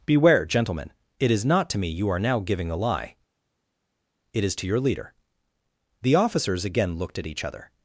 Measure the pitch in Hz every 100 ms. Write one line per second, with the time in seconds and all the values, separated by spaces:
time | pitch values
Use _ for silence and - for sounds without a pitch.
0 | - 147 165 135 80 120 113 80 - _
1 | _ _ 127 110 117 180 - 104 87 80
2 | 101 90 110 123 90 92 85 82 117 78
3 | 57 _ _ _ _ _ _ _ _ _
4 | _ _ _ 113 98 - 92 113 131 98
5 | - _ _ _ _ _ _ _ _ _
6 | 127 156 220 165 107 90 98 90 92 82
7 | 90 - 80 73 76 53 - _